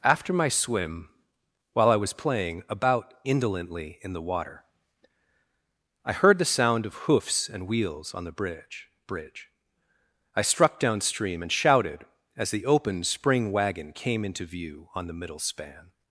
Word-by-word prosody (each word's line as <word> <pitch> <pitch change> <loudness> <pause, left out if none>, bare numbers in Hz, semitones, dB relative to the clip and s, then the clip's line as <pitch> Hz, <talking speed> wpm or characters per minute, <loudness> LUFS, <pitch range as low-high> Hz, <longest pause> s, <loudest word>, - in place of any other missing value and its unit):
After 185 - +4
my 165 -5 +3
swim, 90 -10 0 0.6
while 110 +1 +6
I 115 - +7
was 100 -2 -1
playing 95 - -3
about 130 +3 0
indolently 90 - -3
in 95 -2 -10
the 85 - -7
water, 90 0 -6 1.4
I - - -2
heard 200 0 +7
the 175 -5 +3
sound 115 -3 +3
of - - -13
hoofs - - +3
and 90 - -11
wheels 110 -8 -3
on 90 - -8
the 85 - -10
bridge 90 -4 -9 0.2
bridge. - - -11 0.9
I - - +3
struck - - +4
downstream 100 -4 0
and 85 - -8
shouted, - - +4 0.3
as - - -2
the 105 -1 -4
open 110 -11 +2
spring 120 +3 +1
wagon 100 -7 -2
came 115 -4 -3
into 90 -2 -7
view 85 -1 -12
on 90 -1 -6
the 85 -1 -11
middle 85 -1 -11
span. 75 +4 -6
100 Hz, 155 wpm, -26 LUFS, 85-115 Hz, 1.4 s, I